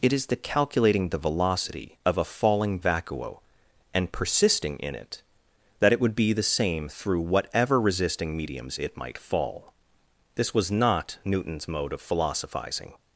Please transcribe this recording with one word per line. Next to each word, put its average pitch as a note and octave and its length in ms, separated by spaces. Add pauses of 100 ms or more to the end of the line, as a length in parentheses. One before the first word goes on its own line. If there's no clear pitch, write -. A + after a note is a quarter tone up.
It B2 100
is C3+ 140
the B2 100
calculating A2 720
the D#2+ 100
velocity F2 760 (100)
of F2+ 120
a F2 60
falling G#2 560
vacuo, E2 600 (540)
and F2+ 200
persisting - 640
in C#2 180
it, - 280 (560)
that G#2 120
it A#2+ 80
would A2+ 160
be A2 180
the G#2 100
same E2 440
through F2 340
whatever A2+ 600
resisting F2+ 560
mediums C2 400
it C#2+ 200
might B1+ 200
fall. - 560 (640)
This - 180
was F#2+ 180
not G#2 520
Newton's F2+ 460
mode C#2+ 240
of D2 80
philosophizing. - 920 (240)